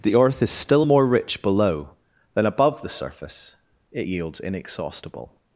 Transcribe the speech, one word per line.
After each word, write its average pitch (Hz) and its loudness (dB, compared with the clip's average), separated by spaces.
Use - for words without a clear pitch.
The 107 2
earth 131 4
is 117 2
still 151 2
more 143 6
rich - 0
below 98 0
than 107 2
above 139 0
the 90 -10
surface. - -10
It 120 -6
yields 85 -6
inexhaustible - -10